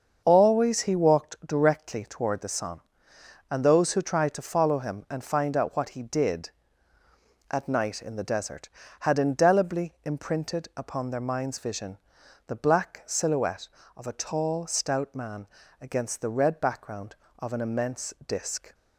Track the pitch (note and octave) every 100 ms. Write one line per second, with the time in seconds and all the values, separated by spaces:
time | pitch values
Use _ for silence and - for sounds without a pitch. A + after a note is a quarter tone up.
0 | _ _ - F3+ G#3+ A3 A#3 A3 - F#3
1 | D#3+ D3+ - - - D3 D3+ D3 - A#2
2 | G2+ - A#2 G#2 G2+ - F#2+ E2+ _ _
3 | _ - - - _ C3+ C#3 D#3+ F3 G3
4 | - E3+ D3+ - - E3+ D#3 C#3+ B2+ G2+
5 | - C3+ - D3 D3 C#3 G#2 - B2+ C3
6 | A#2 D#3 B2 E2 - _ _ _ _ _
7 | _ _ _ _ _ C#3 - C3 G#2+ -
8 | - A2 G2+ G#2+ - - - - - -
9 | - C#3+ C#3 C3+ E3+ G3 F3+ F3 F3 _
10 | D#3 D3 - D#3+ D#3 E3+ - - - C#3
11 | B2+ B2 B2 B2+ C3+ - A#2+ G#2+ G2+ G2
12 | _ _ - - - A#2 D3 E3+ - -
13 | - - E3 D3 G#2 F#2 - _ - -
14 | A#2+ - - D#3+ D#3+ E3 E3+ - - C3+
15 | C#3 C3 A#2 G#2 G2+ - - _ C3 B2+
16 | A#2 - A#2 A#2+ D3 D#3+ C3+ - - G#2
17 | G2+ - _ _ A#2+ A#2 A2+ A#2 B2 B2+
18 | - - - G2 - - - _ _